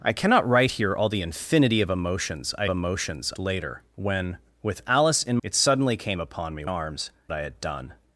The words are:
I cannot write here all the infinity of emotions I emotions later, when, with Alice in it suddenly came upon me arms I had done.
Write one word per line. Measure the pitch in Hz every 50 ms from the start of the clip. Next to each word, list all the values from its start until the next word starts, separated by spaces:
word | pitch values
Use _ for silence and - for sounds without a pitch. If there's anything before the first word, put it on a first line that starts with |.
| -
I | 107 110
cannot | - - 196 254 226 -
write | 123 120 123 131 127
here | - - 110 95 98
all | - 104 107
the | 107 101
infinity | 87 85 82 - - - 160 160 139 120 113 110
of | 101 87
emotions | 92 90 87 87 92 90 - - 90 71 64 - -
I | - 104 98
emotions | 92 90 87 87 92 92 - - 82 71 - - -
later, | - 95 95 92 92 78 71 60 - _ _ _
when, | - 98 101 98 95 92 90 87 - _ _ _ _
with | - 107 98 - -
Alice | - 123 139 151 160 151 -
in | - 123 120 120 -
it | 104 -
suddenly | - - 143 135 131 135 127 113
came | 107 - 107 98 85
upon | 82 - - - 85 80 78
me | 76 73
arms | 90 92 87 78 78 76 71 - - _ _ _ -
I | 80 76
had | 73 71 62 _
done. | - 80 73 67 64 64 - _ _ _ _